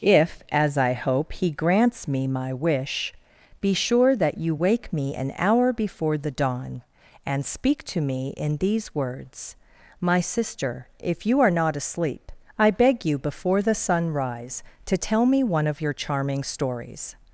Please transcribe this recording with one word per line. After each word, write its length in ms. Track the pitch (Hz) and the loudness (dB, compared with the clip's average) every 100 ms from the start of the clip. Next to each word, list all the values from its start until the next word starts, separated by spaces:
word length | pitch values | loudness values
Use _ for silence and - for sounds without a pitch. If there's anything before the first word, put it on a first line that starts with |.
If, 380 | 190 180 165 - - | 6 6 4 -4 -2
as 260 | 147 151 143 | 2 2 2
I 160 | 127 | 0
hope, 380 | 127 139 131 156 | 0 0 0 -2
he 180 | - 180 | -2 -2
grants 560 | 147 165 190 240 - - | 0 2 4 2 0 -4
me 180 | 135 | -2
my 280 | 135 131 131 | -2 -2 -4
wish, 600 | 127 165 135 139 - - - _ _ _ - | -2 0 0 -2 -6 -8 -10 _ _ _ -4
be 120 | 196 | 0
sure 420 | 190 - 240 254 | 0 2 4 4
that 240 | 254 156 - | 4 0 0
you 160 | 160 | -2
wake 400 | 151 180 240 - | 0 2 0 -2
me 200 | 151 139 | -4 -2
an 200 | - 135 - | -4 -6 -2
hour 360 | 185 240 254 | 2 2 2
before 440 | 233 214 - 160 151 | 0 -4 -2 -2 -2
the 140 | 147 | -4
dawn, 520 | 131 135 123 131 127 - _ - - - | -2 -2 -2 -8 -12 -14 _ -20 -12 -4
and 200 | 139 139 | -4 -4
speak 380 | - 262 294 | -2 0 0
to 160 | - 170 | -2 -2
me 340 | 143 131 131 - | -2 -2 -6 -4
in 200 | 151 151 | -4 0
these 380 | 190 220 - 147 | 0 0 -2 -4
words: 600 | 127 131 131 - - - _ - - - | -4 -6 -14 -16 -18 -20 _ -20 -20 -4
'My 220 | 175 180 | 2 2
sister, 680 | - - 226 - 131 127 - _ | 0 -4 -4 -4 -6 -6 -14 _
if 260 | - 170 208 | -6 -2 0
you 160 | 269 | 4
are 100 | 233 | 4
not 240 | 170 160 147 | 4 0 -2
asleep, 560 | - - 160 - - - - - | -6 -2 -4 -4 -14 -18 -16 2
I 120 | 214 | 2
beg 320 | 202 254 247 | 6 4 4
you, 140 | 160 143 | 0 0
before 440 | 147 - 180 196 | -2 -2 0 2
the 140 | 208 214 | 2 0
sun 360 | - 170 165 | 0 0 0
rise, 520 | 147 131 120 123 - - - - | -2 -4 -6 -10 -14 -14 -16 -2
to 100 | 185 | -2
tell 300 | - 220 247 | 2 2 4
me 180 | 269 | 4
one 240 | 247 160 151 | 2 2 0
of 140 | 147 | 0
your 120 | 151 | -4
charming 500 | 139 - 139 139 139 | -4 -4 -2 0 -2
stories.' 760 | 131 - 135 120 123 - - - - | -6 -4 -4 -4 -8 -12 -14 -16 -20